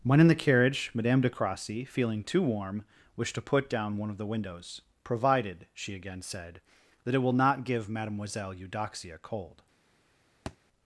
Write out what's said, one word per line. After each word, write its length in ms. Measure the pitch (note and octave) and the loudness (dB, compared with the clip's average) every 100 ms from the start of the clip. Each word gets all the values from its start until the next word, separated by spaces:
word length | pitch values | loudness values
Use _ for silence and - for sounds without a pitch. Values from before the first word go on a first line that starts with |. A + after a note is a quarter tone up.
When 160 | A#2+ C#3+ | 6 8
in 80 | E3 | 8
the 80 | |
carriage, 540 | D#3+ - B2 B2+ C#3 - | 8 4 6 6 2 -4
Madame 260 | A#2 A2+ C3 | -2 2 4
de 80 | B2 | 2
Croissy, 560 | - G2+ F#2 - G#2+ | 0 -4 -4 -8 -8
feeling 380 | - - A#2 A2 | -6 -2 -2 -2
too 180 | - F3+ | -2 0
warm, 440 | D#3+ G#2+ F#2+ G#2 - _ _ | 0 -2 -4 -8 -10 _ _
wished 200 | - A#2 | -8 -6
to 60 | - | -6
put 280 | - C#3 C3+ | 0 0 0
down 280 | A#2+ G#2+ G#2 | -4 -4 -4
one 120 | G#2+ | -6
of 80 | G2 | -6
the 80 | |
windows, 560 | G#2 A2+ F#2+ F2 - - _ _ | -6 -4 -6 -12 -16 -20 _ _
"provided," 640 | - A#2 C3+ C3 G#2 F2 - | -6 0 2 2 0 -12 -18
she 180 | - - | -14 -12
again 300 | F#2+ F#2+ F#2 | -10 -10 -12
said, 360 | - G2 E2+ E2 _ _ _ _ | -10 -12 -12 -18 _ _ _ _
"that 100 | B2 | -2
it 60 | C3 | 2
will 140 | B2+ | 2
not 320 | B2+ C3+ C3+ | 4 4 2
give 220 | B2 A#2+ G#2 | -2 -4 -2
Mademoiselle 640 | A2 G#2+ G#2 G#2 G#2+ G2 | -6 -6 -6 -6 -8 -8
Eudoxia 680 | F#2 F#2 G#2+ G#2+ - F2+ D#2+ | -12 -10 -6 -6 -8 -14 -16
cold." 400 | - A2 F2 - _ _ _ _ _ _ _ _ - _ _ _ | -10 -8 -8 -18 _ _ _ _ _ _ _ _ -16 _ _ _